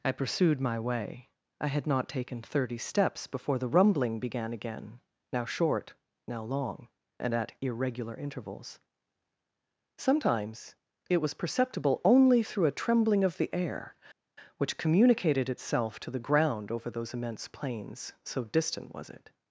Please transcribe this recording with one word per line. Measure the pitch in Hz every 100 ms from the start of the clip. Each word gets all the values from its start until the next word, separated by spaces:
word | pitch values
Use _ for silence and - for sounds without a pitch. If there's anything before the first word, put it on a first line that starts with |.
I | 139
pursued | - 135 - 175 139
my | 131 117
way: | 117 120 104 127 - _ _ _
I | 143
had | 143
not | 143 135 -
taken | 135 123 120
thirty | 113 139 123 117
steps | - - 175 - -
before | - - 131
the | 123
rumbling | 156 208 160 120 113
began | 120 120 113
again, | 113 117 110 104 117 _ _ _
now | 123
short, | 120 - 165 113 - - _ _ -
now | 117
long | 110 139 123 87 120 _ _ _
and | 123
at | 117 110 -
irregular | 131 117 131 120 113
intervals; | 123 143 131 98 101 - - _ _ _ _ _ _ _ _ _ _ _ -
sometimes | - 294 208 113 107 110 - _ _ _ _
it | 175
was | 151
perceptible | - 170 - 254 - 139 131
only | 185 262 262 247
through | 214 -
a | 160
trembling | - - 233 220 202
of | 190 -
the | 160
air, | 175 175 95 - - - - _ - - _
which | 139 -
communicated | 160 170 254 226 170 139 127
itself | 123 - 135 110 -
to | -
the | 123
ground | 117 147 160 110 104
over | 117 127
those | 117 117
immense | 120 120 113 -
plains, | - 139 117 98 120 - -
so | - 139
distant | 110 160 165 - -
was | - -
it. | - - _ _